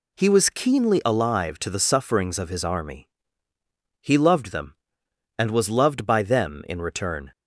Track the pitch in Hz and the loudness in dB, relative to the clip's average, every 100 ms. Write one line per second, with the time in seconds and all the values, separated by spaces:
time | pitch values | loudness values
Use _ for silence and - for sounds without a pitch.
0 | _ - 196 202 - - 254 269 233 190 | _ -2 4 4 2 -2 0 2 2 2
1 | 117 110 113 107 82 76 107 98 - 135 | 2 0 0 0 -2 -6 -8 -2 0 0
2 | - 110 90 87 85 90 85 90 76 67 | 2 0 0 -4 -6 -6 -4 -4 -6 -14
3 | _ _ _ _ _ _ _ _ _ _ | _ _ _ _ _ _ _ _ _ _
4 | - 143 156 180 113 82 71 _ _ _ | 0 4 4 2 -2 -10 -10 _ _ _
5 | _ _ _ - 113 117 107 113 147 131 | _ _ _ -4 0 0 0 2 2 0
6 | 104 110 98 127 82 73 - 87 85 - | 0 0 2 0 0 -8 -10 -6 -6 -6
7 | 92 78 69 _ | -6 -6 -10 _